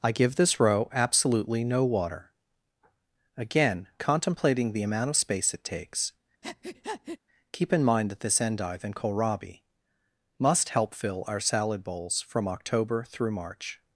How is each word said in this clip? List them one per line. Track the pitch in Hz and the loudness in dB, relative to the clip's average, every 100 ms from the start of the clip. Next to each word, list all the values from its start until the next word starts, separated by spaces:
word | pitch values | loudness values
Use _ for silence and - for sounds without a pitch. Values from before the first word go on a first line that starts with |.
I | 117 | 0
give | 113 127 | 4 2
this | 135 175 - | 4 2 6
row | 110 104 117 | 4 4 0
absolutely | 131 120 - 131 117 107 113 | 0 2 4 4 2 0 -2
no | 120 123 | 0 2
water. | 131 107 85 82 - _ _ _ _ _ _ _ _ _ _ - | 2 2 0 -6 -14 _ _ _ _ _ _ _ _ _ _ -10
Again, | 113 156 139 87 95 _ | 0 2 2 0 -8 _
contemplating | - 156 - 170 151 127 117 | 0 2 0 2 2 2 0
the | 107 | 0
amount | 104 107 127 | 0 0 0
of | 151 | -2
space | - 98 - | -2 -2 -2
it | - | -4
takes, | - 85 - - - _ _ _ 302 - 359 - - 392 - 330 _ _ _ | -8 -10 -8 -6 -6 _ _ _ -14 -12 -14 -12 -10 -10 -10 -14 _ _ _
keep | - 170 | -6 0
in | 175 | 2
mind | 131 113 104 | 4 2 0
that | 98 | -4
this | 110 - | -2 0
endive | 113 107 90 90 | 0 -2 -4 -6
and | 104 101 | -8 -4
kohlrabi | 110 101 113 104 92 - _ _ _ _ _ _ _ _ | -2 0 0 -2 -6 -18 _ _ _ _ _ _ _ _
must | 135 170 - | 2 2 2
help | 117 110 | 0 0
fill | - 104 92 95 | -4 -6 -4 -4
our | 104 | -2
salad | - 110 110 101 | 0 0 0 -4
bowls | 95 87 87 - | -6 -8 -4 -6
from | - 117 98 | -2 -2 -2
October | 92 - 117 110 113 | -4 0 0 0 -2
through | 117 - 113 | -6 -4 -2
March. | 101 87 95 - - _ | -2 -8 -10 -14 -14 _